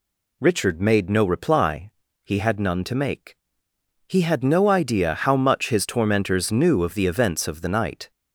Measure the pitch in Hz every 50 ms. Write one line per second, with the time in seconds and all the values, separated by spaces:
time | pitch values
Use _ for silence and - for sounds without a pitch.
0 | _ _ _ _ _ _ _ _ 123 170 180 - - 98 82 80 98 110 113 107
1 | 92 85 104 110 107 92 90 - - - 160 151 104 80 76 69 92 104 _ _
2 | _ _ _ _ _ - 104 101 95 113 107 101 101 95 87 90 90 - 120 131
3 | 143 123 80 _ _ - _ _ _ _ _ _ _ _ _ _ _ _ _ _
4 | _ _ - 190 170 165 165 123 123 131 156 180 202 208 196 185 160 123 120 98
5 | 87 80 78 - - 131 139 135 131 135 - - - - 117 101 - - - 123
6 | 113 107 104 101 98 - 95 92 87 - 107 117 160 180 143 92 85 87 - 104
7 | 95 90 87 117 123 98 80 73 - - 76 78 87 87 95 113 107 76 65 _
8 | - - _ _ _ _